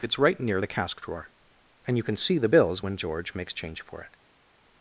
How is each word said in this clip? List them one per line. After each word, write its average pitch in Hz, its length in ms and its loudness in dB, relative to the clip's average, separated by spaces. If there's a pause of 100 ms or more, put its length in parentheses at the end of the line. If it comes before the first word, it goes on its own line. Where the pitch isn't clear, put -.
It's - 160 -2
right 147 220 4
near 104 220 0
the 101 80 0
cask - 340 -4
drawer, 82 280 -10 (580)
and 123 100 0
you 113 60 0
can 107 140 -2
see - 200 2
the 113 120 4
bills 98 380 4
when 98 140 -4
George 85 380 -6
makes 90 200 -8
change 80 280 -10
for 82 200 -16
it." - 140 -20 (640)